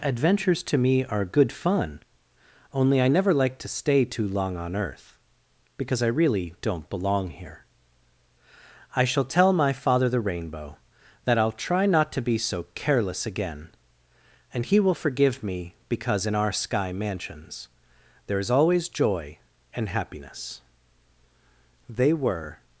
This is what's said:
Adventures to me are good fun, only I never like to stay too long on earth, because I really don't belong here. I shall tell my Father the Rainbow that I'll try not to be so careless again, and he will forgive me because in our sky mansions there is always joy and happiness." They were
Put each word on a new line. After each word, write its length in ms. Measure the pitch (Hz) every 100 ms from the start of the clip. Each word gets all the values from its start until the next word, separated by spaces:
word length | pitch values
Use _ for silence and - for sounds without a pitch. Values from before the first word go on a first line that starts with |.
Adventures 600 | 143 120 156 196 - 170
to 160 | - 135
me 260 | 127 131
are 200 | 127 107
good 260 | 92 143 127
fun, 500 | - 170 196 85 71 _ _ _ _ _ _ _
only 260 | 139 131 135
I 80 | 127
never 280 | 156 196
like 240 | 147 131 131
to 80 | -
stay 360 | - - 143
too 240 | 123 - 104
long 300 | 98 95 90
on 180 | 85
earth, 400 | 98 90 - - _ _ _ _ _ _ -
because 240 | 127 123
I 60 | 117
really 480 | 127 165 104 87 82
don't 280 | 113 85 78
belong 400 | 98 98 101 92
here. 360 | 73 90 - _ _ _ _ _ _ _ _ _ - - - -
I 80 | -
shall 220 | 127 -
tell 280 | 127 180 190
my 200 | 185 143
Father 360 | 131 - 123 127
the 100 | 123
Rainbow 580 | 101 87 82 78 73 76 _ _ - _
that 120 | - 117
I'll 140 | 110
try 340 | - - 180
not 260 | 202 165 147
to 80 | -
be 180 | 120 113
so 260 | - 90 85
careless 540 | - - 135 98 87 113
again, 420 | 98 92 76 82 _ _ _ _ _ _ _ _
and 140 | -
he 140 | 117 208
will 160 | 190
forgive 480 | 175 151 131 139 120
me 320 | 101 92 87 _ _
because 380 | 117 - 101
in 80 | 104
our 180 | 104 107
sky 400 | - - 107 95
mansions 760 | 92 107 92 - 78 80 - - _ _ _ _ _
there 140 | - 98
is 100 | 98
always 400 | 131 160 180 175
joy 480 | - 123 90 73 78 _ _ _
and 140 | - 107
happiness." 720 | 101 87 73 69 - - - _ _ _ _ _ _ _ _ _ _ _ _ -
They 260 | 117 135
were 480 | 160 127 87 78 76 _ _